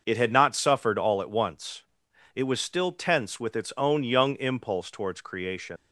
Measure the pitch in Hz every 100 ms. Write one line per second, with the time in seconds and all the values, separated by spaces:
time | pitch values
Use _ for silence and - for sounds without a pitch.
0 | - 113 120 127 139 - 147 135 113 104
1 | 101 101 92 104 101 73 - - _ _
2 | _ _ _ - 131 123 - 175 180 175
3 | - 160 104 - 113 113 - - 143 151
4 | 123 127 139 139 131 127 - 92 - -
5 | 98 90 - 95 92 92 - 85 _